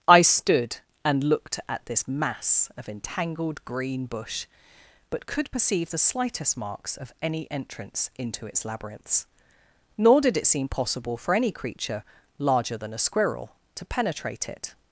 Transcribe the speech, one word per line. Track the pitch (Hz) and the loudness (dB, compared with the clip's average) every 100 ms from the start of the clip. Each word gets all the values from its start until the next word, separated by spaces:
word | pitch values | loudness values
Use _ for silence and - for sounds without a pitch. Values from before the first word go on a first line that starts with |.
| - | 12
I | 175 | 10
stood | 175 - - 151 120 - _ _ | 10 4 4 2 2 -8 _ _
and | 151 139 | 2 2
looked | 143 151 - - - | 4 2 0 -10 -6
at | 127 | -8
this | - 117 - | -4 -4 -2
mass | 139 147 113 - - - - | -4 -4 -4 -2 0 -2 -8
of | - | -12
entangled | 104 - - 170 160 165 147 | -10 -8 -6 -4 -4 -4 -6
green | - 123 131 131 | -6 -6 -4 -4
bush, | 127 113 110 - - _ - - - _ _ | -4 -8 -6 -10 -10 _ -20 -20 -20 _ _
but | - | -8
could | - - 294 | -4 -6 -4
perceive | - - 185 165 | -4 0 0 -2
the | 160 | -2
slightest | - 254 247 - 147 - | -2 -2 -4 -2 -4 -4
marks | 104 - - - | -6 -8 -10 -10
of | 131 - | -12 -6
any | 160 160 - | -4 -4 -4
entrance | 143 135 - 101 - - - | -8 -8 -12 -10 -8 -8 -6
into | 120 - 110 | -6 -6 -6
its | - 110 | -6 -4
labyrinths; | 110 107 104 - - - _ _ _ _ _ _ - | -8 -10 -12 -4 -4 -4 _ _ _ _ _ _ 4
nor | 220 277 | 8 8
did | 269 165 | 6 2
it | - | 0
seem | 143 135 | 0 0
possible | - 123 127 123 117 | -2 -2 -4 -4 -4
for | - | 0
any | 196 247 | 2 0
creature, | - 123 - - 104 - - _ - | -2 -8 -6 -6 -6 -8 -20 _ -2
larger | 143 127 117 113 | 2 2 2 -6
than | 107 | -8
a | 110 | -6
squirrel, | - 214 190 120 113 _ _ - | -2 2 0 0 -10 _ _ -16
to | - | -6
penetrate | - 220 - 117 113 - | -2 -2 -2 -8 -6 -8
it. | - - - _ | -8 -14 -16 _